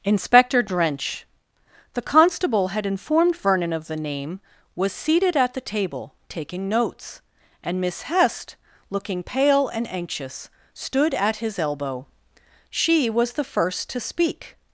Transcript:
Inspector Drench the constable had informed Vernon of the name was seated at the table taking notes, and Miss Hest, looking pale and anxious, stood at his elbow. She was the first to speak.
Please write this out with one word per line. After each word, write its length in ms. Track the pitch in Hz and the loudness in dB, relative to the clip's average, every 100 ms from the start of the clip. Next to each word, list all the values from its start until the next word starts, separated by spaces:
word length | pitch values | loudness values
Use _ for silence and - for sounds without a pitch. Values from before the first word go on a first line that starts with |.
Inspector 580 | 202 208 - 247 254 254 | 2 0 6 6 6 0
Drench 640 | 208 180 165 139 - - - _ _ _ _ - _ | 0 0 0 0 -8 -10 -16 _ _ _ _ -20 _
the 80 | - | -8
constable 680 | - 302 349 - 311 220 185 | 2 4 4 2 0 2 0
had 160 | 202 | -2
informed 500 | 196 196 - 311 349 | -2 -4 0 2 2
Vernon 380 | 330 202 185 170 | 2 2 2 2
of 140 | 165 156 | -2 -4
the 100 | 156 | -6
name 420 | 151 143 139 185 _ _ _ | -4 -6 -6 -10 _ _ _
was 180 | - 196 | -2 -2
seated 420 | - - 320 370 | -2 2 2 4
at 180 | 311 247 | 2 0
the 80 | - | -2
table 540 | - 208 190 139 113 _ _ | -6 -4 -2 -4 -10 _ _
taking 400 | 170 147 180 196 | -10 -8 -6 0
notes, 520 | 226 226 - - - _ _ _ _ | 0 0 -4 -18 -18 _ _ _ _
and 180 | - 185 | -4 -2
Miss 220 | 180 - | -2 -4
Hest, 520 | - 349 262 - - - _ _ _ | -2 2 2 0 -16 -20 _ _ _
looking 340 | 196 - 180 | -6 -4 -6
pale 440 | - 262 285 277 277 | -4 0 4 4 2
and 200 | 220 233 | -4 -4
anxious, 600 | 180 175 - 135 - - _ _ | -6 -6 -8 -8 -12 -18 _ _
stood 400 | - - 262 302 | -14 -2 0 2
at 240 | - 208 214 | 2 -2 0
his 220 | 226 202 | -6 -2
elbow. 480 | 151 143 139 127 135 _ _ _ _ _ _ | -2 -2 -4 -4 -10 _ _ _ _ _ _
She 400 | - - 330 233 | -2 2 2 2
was 240 | 220 240 | 2 0
the 100 | - | -2
first 480 | 269 - 180 - - | -2 0 0 -2 -8
to 100 | 247 | -8
speak. 560 | - - 330 - - - _ | -6 0 0 0 -14 -20 _